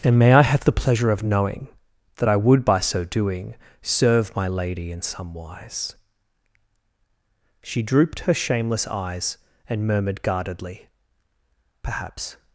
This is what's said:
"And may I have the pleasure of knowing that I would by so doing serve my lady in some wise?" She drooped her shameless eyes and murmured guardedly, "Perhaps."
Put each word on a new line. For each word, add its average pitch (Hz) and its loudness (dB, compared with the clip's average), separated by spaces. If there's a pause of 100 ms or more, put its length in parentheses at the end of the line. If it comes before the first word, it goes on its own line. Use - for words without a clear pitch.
"And 120 6
may 120 8
I 139 10
have 139 2
the 143 4
pleasure 117 0
of 101 -2
knowing 101 -2 (480)
that 117 0
I 104 4
would 120 6
by 95 2
so 90 -4
doing 98 -4 (260)
serve 117 2
my 95 -2
lady 90 -4
in 85 -10
some 87 -10
wise?" 82 -12 (1700)
She - -6
drooped 139 2
her 175 0
shameless 117 -2
eyes 92 -8 (320)
and 107 -4
murmured 101 -2
guardedly, 92 -6 (960)
"Perhaps." - -10 (180)